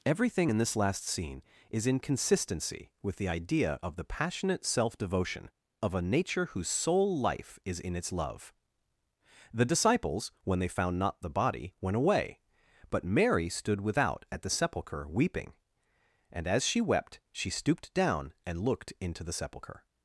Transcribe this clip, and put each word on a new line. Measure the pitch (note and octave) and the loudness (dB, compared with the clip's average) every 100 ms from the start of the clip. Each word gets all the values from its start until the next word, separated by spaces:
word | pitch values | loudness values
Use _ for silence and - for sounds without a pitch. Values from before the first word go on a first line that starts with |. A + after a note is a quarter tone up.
Everything | C3+ E3+ B3 - E3 | 0 2 2 4 4
in | G#2+ | 4
this | A#2 A2 | 4 2
last | G2+ - | 2 0
scene | - - D#2+ C2+ _ - _ | -4 -4 -4 -8 _ -20 _
is | A2+ | -2
in | A#2 C3 | 2 0
consistency | - C3 - G3 - E2+ - - - _ | 2 0 4 2 2 -4 -6 -8 -14 _
with | G2+ - | -6 -2
the | F#2 | -2
idea | E2+ E2+ D#3+ F#2+ C#2+ | -2 0 2 2 0
of | F2 E2 | -6 -8
the | |
passionate | D#2 - D#3+ - F#3+ F#3 - | -8 -4 -4 -2 -2 -2 -2
self | - A2+ - | 0 0 0
devotion | G2 F#2 F2+ - - _ _ _ | 0 0 0 -4 -12 _ _ _
of | G#2 | -2
a | F#2 | 0
nature | F2+ C3 F#3+ - F3 | 2 2 2 -2 -2
whose | - E2+ | -4 -2
sole | - - F3+ G3+ E3 | -2 2 4 4 2
life | A2 C#2+ - - | 0 0 -8 -10
is | - F2 | -6 -4
in | F2+ F2 | -4 -4
its | - | -2
love. | F2+ D2 A1 - _ _ _ _ _ _ _ _ - - | -2 -2 -6 -16 _ _ _ _ _ _ _ _ -20 -10
The | A2+ | 0
disciples, | B2+ - - A#3+ D#2+ F2 - _ | 2 4 4 4 0 -4 -6 _
when | - F#2 | -2 0
they | F2+ | 0
found | - F2+ F2+ | 0 0 2
not | F#2+ - | 0 -2
the | F2 | -6
body, | D2 A#2+ A#1+ B1+ _ | 0 0 -2 -10 _
went | F#2 G#2+ | 0 2
away; | D#3+ F3+ - - _ _ _ _ - | 4 2 0 -10 _ _ _ _ -4
but | - E2+ | -2 2
Mary | A#2 A3+ A#2+ E2+ | 4 4 4 0
stood | - - G2+ | -4 -2 0
without | G#2 B2 A2+ - - | 0 2 0 -2 -8
at | F2+ | -8
the | - | -4
sepulchre | - E3+ - - D2+ D2 | 0 0 -2 -6 -8 -4
weeping, | F2 F3 - - - _ _ _ _ _ _ _ | 0 2 0 -8 -16 _ _ _ _ _ _ _
and | E2+ E2 | -6 2
as | A2+ - | 2 2
she | A#3 | 0
wept | G3+ F#2 - - _ | 2 2 0 -20 _
she | - F#2+ | -8 -6
stooped | - - E3 - | 0 0 0 0
down | - F3+ E2 C#2 - - | 0 2 0 -4 -10 -6
and | E2+ | -2
looked | A2+ B2 - - | 0 -2 -4 -6
into | F2+ E2 | -6 -4
the | E2 | -6
sepulchre. | - D2+ - - - _ _ | -6 -6 -10 -14 -16 _ _